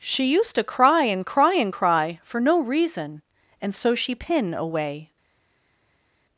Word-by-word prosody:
She 265 - 0
used 440 +9 +1
to - - +1
cry 280 +5 +4
and 195 -7 -1
cry 285 - +3
and 240 - 0
cry 170 -3 0
for 235 - -8
no 320 +8 +3
reason, 250 - -3 0.4
and 200 -1 -5
so 235 +3 0
she 245 +2 -2
pin 255 - -3
away. 155 -2 -6
235 Hz, 150 wpm, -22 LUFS, -, 0.4 s, cry